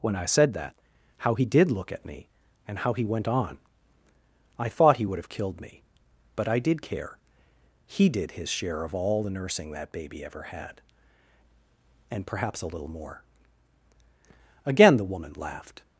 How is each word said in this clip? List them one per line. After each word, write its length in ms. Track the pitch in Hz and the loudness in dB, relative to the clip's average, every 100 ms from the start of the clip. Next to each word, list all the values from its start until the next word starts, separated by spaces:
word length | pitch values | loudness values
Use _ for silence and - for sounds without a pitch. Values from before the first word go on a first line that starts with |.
When 140 | 113 | -2
I 100 | 95 | -2
said 280 | 87 - 147 | 0 4 4
that, 220 | 90 71 _ _ _ _ _ | 2 -10 _ _ _ _ _
how 160 | 120 | -2
he 100 | 113 | 0
did 260 | 123 139 180 | 4 4 4
look 200 | 98 - | 0 -6
at 140 | - | -10
me, 220 | - 69 - _ _ _ - | -12 -14 -18 _ _ _ -12
and 120 | 101 | -4
how 140 | 123 | -2
he 120 | 120 | -2
went 220 | 110 113 107 | -2 -2 0
on! 320 | 131 87 67 _ _ _ _ _ _ _ _ _ - | -2 -2 -8 _ _ _ _ _ _ _ _ _ -8
I 120 | 117 | -8
thought 280 | - 160 120 | 6 6 6
he 80 | |
would 140 | 104 90 | 0 -4
have 100 | - | -6
killed 320 | - 98 85 | -6 -6 -6
me 240 | - - _ _ _ _ _ - | -16 -18 _ _ _ _ _ -4
but 100 | 107 | 0
I 120 | 120 | 0
did 220 | 139 165 | 0 -2
care. 360 | - 87 - - _ _ _ _ _ _ _ | -2 -8 -8 -16 _ _ _ _ _ _ _
He 200 | - 196 | 2 4
did 240 | 113 80 | 4 -4
his 160 | - 80 | -6 -8
share 360 | - 92 78 | -4 -4 -4
of 100 | 82 | -4
all 300 | 92 95 107 | -2 0 0
the 80 | 104 | -2
nursing 420 | 95 92 - 78 | -4 -6 -6 -8
that 180 | 76 - | -10 -10
baby 320 | 85 76 76 | -10 -10 -12
ever 200 | 73 78 | -12 -12
had 400 | - 82 - - _ _ _ _ _ _ _ _ _ _ _ _ _ | -12 -12 -12 -16 _ _ _ _ _ _ _ _ _ _ _ _ _
and 160 | 107 95 | -8 -6
perhaps 340 | 98 113 - | -4 -4 -4
a 60 | 82 | -6
little 240 | 82 73 | -6 -8
more." 340 | 82 73 69 _ _ _ _ _ _ _ _ _ _ _ - - _ 143 | -10 -12 -14 _ _ _ _ _ _ _ _ _ _ _ -20 -20 _ -2
Again 320 | 135 208 127 | 10 10 10
the 60 | |
woman 280 | 95 92 73 | 2 -4 -8
laughed. 500 | 73 76 69 - - _ | -8 -8 -8 -16 -20 _